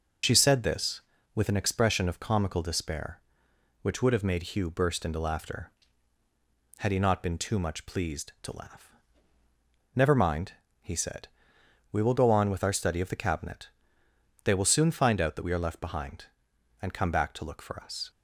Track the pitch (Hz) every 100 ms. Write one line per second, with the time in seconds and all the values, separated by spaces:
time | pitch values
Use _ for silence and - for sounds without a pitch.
0 | _ _ - 120 - 135 95 - - -
1 | _ _ _ - 101 101 - - 113 -
2 | 90 - - 110 98 87 85 - - 80
3 | - - _ _ _ _ _ _ 101 -
4 | 127 117 98 87 82 104 87 82 90 -
5 | 85 80 80 78 - - 85 _ _ _
6 | _ _ _ _ _ _ _ - 107 95
7 | 98 90 87 85 - 107 82 - - 98
8 | 85 71 - _ - - - - - _
9 | _ _ _ _ _ _ _ _ _ 120
10 | 135 139 90 76 98 - _ _ - -
11 | - - - _ _ _ _ _ _ 107
12 | 110 123 123 107 104 95 101 101 90 87
13 | 92 - 87 80 82 - - _ _ _
14 | _ _ _ _ - 95 98 - 165 160
15 | 127 101 80 - 87 87 85 - 80 80
16 | 69 - - _ _ _ _ _ 95 -
17 | 90 82 71 - 78 - - - - -
18 | - _